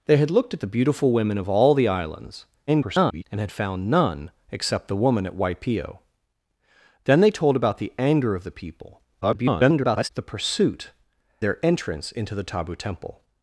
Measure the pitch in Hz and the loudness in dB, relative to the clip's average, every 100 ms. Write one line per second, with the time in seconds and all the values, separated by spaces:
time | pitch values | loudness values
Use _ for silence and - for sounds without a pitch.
0 | - 147 147 196 262 175 98 113 131 139 | 2 2 4 2 0 -8 -4 0 0 2
1 | 135 117 107 101 92 101 135 139 117 92 | 2 2 2 -2 0 4 6 6 2 0
2 | 80 80 - - _ _ - 151 107 185 | -4 -10 -14 -18 _ _ -2 0 0 0
3 | 165 78 - 104 104 - 101 92 98 165 | 0 -2 -10 -6 -6 -4 -4 -4 0 2
4 | 139 73 76 _ _ - - 107 - 101 | 2 -2 -12 _ _ -8 -4 -4 -4 0
5 | 127 113 92 92 92 87 - 104 - - | 2 2 -2 -2 -4 -4 -4 -4 -6 -14
6 | _ _ _ _ _ _ _ _ _ _ | _ _ _ _ _ _ _ _ _ _
7 | - 143 214 - 151 131 117 - 104 - | 2 6 6 4 2 2 0 -2 -8 -2
8 | 135 156 123 92 92 - 85 - - - | 2 2 0 -4 -8 -12 -16 -16 -20 -20
9 | _ _ - 101 123 98 131 160 127 107 | _ _ -2 0 0 4 4 4 0 0
10 | - - - 104 - - 190 - - _ | -4 -8 -10 -8 -6 0 0 0 -16 _
11 | _ _ _ _ 104 - 165 175 - 78 | _ _ _ _ -4 0 0 0 -2 -8
12 | - - 104 101 95 95 82 85 110 87 | -10 -8 -6 -6 -6 -6 -6 -8 -8 -8
13 | - - _ _ | -12 -16 _ _